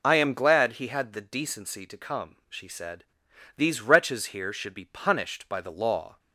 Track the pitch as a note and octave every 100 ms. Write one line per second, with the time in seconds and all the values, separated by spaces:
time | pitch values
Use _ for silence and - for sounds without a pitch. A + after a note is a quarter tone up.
0 | C3+ D#3 C#3+ B2 C#3 D#3 B2 A2 B2 C#3
1 | A#2+ G#2 G2+ B2+ D3+ - G2 G#2 F#2 G#2
2 | - C#3 D#2+ _ _ - F#2 - E2+ F2
3 | _ _ _ - - - D#3 C3+ G#2+ E3
4 | - A#2+ - G2+ F#2+ G#2 G2+ F#2+ F#2 -
5 | - G3 F2+ - - F#2+ F2+ D#2+ A2+ F#2
6 | - - _